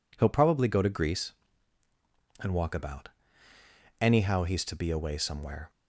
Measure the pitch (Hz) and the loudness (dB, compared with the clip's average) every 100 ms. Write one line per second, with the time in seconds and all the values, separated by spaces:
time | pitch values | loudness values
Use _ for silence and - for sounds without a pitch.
0 | _ - 110 - 156 151 123 101 101 98 | _ 2 2 6 4 4 2 2 2 0
1 | 78 87 - _ _ _ _ _ _ _ | -2 -2 -8 _ _ _ _ _ _ _
2 | _ _ _ - - 87 82 80 71 69 | _ _ _ -10 -4 -2 -2 -4 -8 -12
3 | - _ _ _ - - - _ _ _ | -18 _ _ _ -20 -20 -20 _ _ _
4 | 113 113 101 95 87 92 - 82 85 80 | 2 4 4 0 0 -2 -4 -6 -4 -2
5 | 78 73 - 73 71 71 76 _ | -4 -4 -6 -6 -8 -12 -14 _